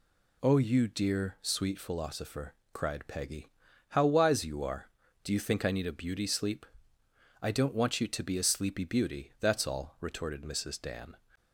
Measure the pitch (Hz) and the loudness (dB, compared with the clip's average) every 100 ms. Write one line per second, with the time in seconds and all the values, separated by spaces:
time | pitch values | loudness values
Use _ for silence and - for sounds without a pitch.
0 | _ _ _ _ 131 139 113 127 117 - | _ _ _ _ 4 6 6 4 2 2
1 | 98 98 95 - - - 98 98 - 85 | 2 2 0 -4 -4 0 0 -2 -4 -4
2 | 78 - - - 71 _ _ - 78 73 | -4 -8 -10 -10 -10 _ _ -4 -4 -4
3 | - - 67 76 - _ _ _ _ 143 | -8 -8 -8 -10 -12 _ _ _ _ 2
4 | 147 156 160 143 80 73 67 67 - _ | 6 6 6 4 0 -4 -4 -6 -10 _
5 | _ _ - 101 - 104 98 95 87 76 | _ _ -2 -2 2 0 2 0 -2 -6
6 | 85 92 101 - 104 107 - - _ _ | -6 -4 -2 0 -2 -4 -12 -20 _ _
7 | _ _ _ _ 110 107 139 113 120 - | _ _ _ _ -2 2 2 2 0 2
8 | 110 - - 92 90 - 98 98 90 120 | -2 -2 -2 0 2 2 -2 -2 0 0
9 | 87 71 - _ 107 - - 67 71 _ | 0 -4 -12 _ 2 2 -2 -4 -6 _
10 | 85 - 80 71 76 76 - - 76 58 | -8 -6 -6 -6 -6 -6 -6 -8 -10 -10
11 | 60 - _ _ _ | -14 -18 _ _ _